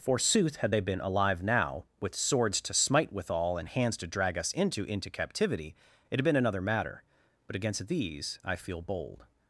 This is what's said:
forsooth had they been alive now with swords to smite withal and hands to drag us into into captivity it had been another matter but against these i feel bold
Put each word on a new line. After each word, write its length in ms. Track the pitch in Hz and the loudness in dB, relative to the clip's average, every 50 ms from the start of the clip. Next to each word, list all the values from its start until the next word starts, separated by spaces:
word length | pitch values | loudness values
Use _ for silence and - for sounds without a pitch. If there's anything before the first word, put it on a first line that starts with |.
forsooth 540 | - 131 127 120 - - - 226 175 156 - | 2 2 2 2 4 4 6 6 4 4 2
had 140 | - - 110 | 0 0 2
they 100 | 104 107 | 2 2
been 220 | 92 101 95 92 | 2 2 -2 0
alive 420 | - 98 95 101 98 98 95 85 92 | -2 0 2 4 4 4 2 2 0
now 400 | 104 120 117 87 71 65 80 - _ _ _ | 2 4 4 2 2 -2 -8 -10 _ _ _
with 160 | 104 98 - | -6 -6 -4
swords 460 | - - - 147 127 117 107 101 - | -2 0 2 2 4 2 2 0 -2
to 120 | - - 101 | -4 -2 0
smite 380 | - - - 135 156 160 - | 0 2 4 4 4 4 2
withal 460 | - 98 87 - 90 82 85 87 90 | -6 -8 -4 -2 -2 0 0 0 -2
and 100 | 87 82 | -2 -4
hands 320 | 85 - 127 123 117 107 | -4 -2 0 0 0 0
to 120 | - - | -4 -8
drag 280 | 85 - 101 95 92 85 | -6 -2 0 0 0 0
us 160 | 87 87 - | -2 -4 -2
into 320 | - 160 196 190 - 110 95 | 0 0 0 0 0 -2 -4
into 260 | - 104 98 - - | -2 -4 -4 -4 -6
captivity 640 | - - 82 - - - 208 202 123 82 78 78 - _ _ _ _ _ _ _ | -6 -6 -6 -6 -2 -2 -2 0 0 -4 -6 -10 -14 _ _ _ _ _ _ _
it 100 | 117 127 | -6 -2
had 40 | 131 | 0
been 120 | 165 151 | 2 2
another 240 | 135 123 113 101 95 | 4 4 2 0 0
matter 420 | 90 104 110 110 87 73 - - _ _ _ _ _ _ _ _ _ | 0 0 0 0 -2 -4 -8 -12 _ _ _ _ _ _ _ _ _
but 80 | - 107 | -10 -8
against 320 | 95 107 107 101 - 92 | -4 -4 -4 -4 -4 -4
these 500 | 95 175 170 113 82 76 71 73 - - - - | -4 -2 -2 -2 -4 -6 -8 -10 -10 -10 -8 -4
i 120 | 92 92 | -4 -4
feel 260 | - - - 90 82 | -4 -4 -8 -8 -8
bold 420 | 85 85 98 87 76 53 50 - - _ _ _ _ | -6 -6 -6 -6 -6 -8 -12 -18 -20 _ _ _ _